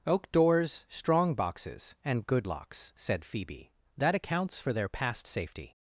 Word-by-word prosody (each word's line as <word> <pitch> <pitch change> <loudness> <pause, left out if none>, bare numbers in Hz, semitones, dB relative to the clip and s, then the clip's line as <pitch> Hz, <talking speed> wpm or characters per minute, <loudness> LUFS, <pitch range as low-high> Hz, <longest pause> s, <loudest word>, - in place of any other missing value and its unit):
"Oak 180 +2 +1
doors, 165 -2 +5
strong 165 0 +3
boxes 90 -7 -4
and 125 -7 -1
good 125 -5 +1
locks," 95 -4 -5
said - - -2
Phoebe; - - -9 0.2
"that 170 - +3
accounts 180 -1 -1
for 130 - -1
their 105 -4 -1
past 120 +1 -2
safety. - - -4
160 Hz, 155 wpm, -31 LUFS, 120-170 Hz, 0.2 s, doors